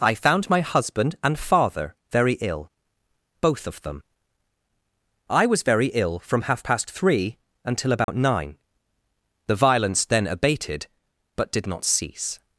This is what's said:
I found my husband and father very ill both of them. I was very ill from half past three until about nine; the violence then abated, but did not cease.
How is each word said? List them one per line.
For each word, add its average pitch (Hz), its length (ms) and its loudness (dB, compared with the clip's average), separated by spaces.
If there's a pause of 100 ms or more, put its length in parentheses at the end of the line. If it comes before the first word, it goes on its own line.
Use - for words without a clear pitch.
I 113 120 2
found 170 340 2
my 180 120 4
husband 135 600 0
and 147 140 0
father 110 560 0 (180)
very 123 300 2
ill 80 300 -6 (680)
both 160 260 0
of - 160 -10
them. 73 220 -10 (1200)
I 185 200 2
was 220 160 0
very 120 240 2
ill 90 320 -2
from 117 240 -2
half 131 200 -2
past - 300 -2
three 117 460 0 (260)
until 123 300 -2
about 110 220 -2
nine; 107 400 0 (920)
the 107 80 2
violence 110 500 2
then 110 200 2
abated, 90 600 -2 (480)
but - 160 -4
did 101 160 -4
not 92 160 -6
cease. - 560 -4 (200)